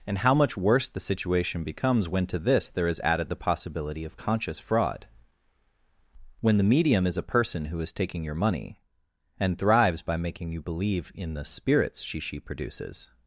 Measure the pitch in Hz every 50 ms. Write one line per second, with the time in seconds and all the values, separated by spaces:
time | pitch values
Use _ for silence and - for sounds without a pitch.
0 | - - 101 92 101 127 135 151 147 131 - 104 90 104 117 131 - - - 95
1 | - - 98 - - 90 90 90 87 - - 85 80 80 76 - - 131 127 113
2 | 95 85 87 92 92 90 - 85 80 113 135 104 - - - 92 87 85 82 -
3 | - 78 82 82 82 80 87 - - 90 85 - - 87 78 82 76 76 76 80
4 | 80 78 - - - 110 113 113 - 90 80 - - - - 113 101 67 - -
5 | - - - - - _ _ _ _ _ _ _ _ _ _ _ _ _ _ _
6 | _ _ _ - - - - - - 110 107 104 95 101 123 156 165 156 120 95
7 | 92 90 87 - - - - 120 117 - - 82 76 76 87 82 80 - - -
8 | 95 90 - 85 80 76 76 80 98 110 92 65 53 50 - _ _ _ _ _
9 | _ _ _ _ _ _ _ - 101 92 87 - 95 104 110 120 113 95 85 80
10 | - - 82 82 85 85 80 - 85 82 82 82 78 - 82 85 98 104 98 87
11 | 82 - - - 90 80 76 73 73 - - - _ 131 143 139 92 - - -
12 | - - - 80 - - - 71 _ - 76 76 73 - - - - 50 - -
13 | - _ _ _ _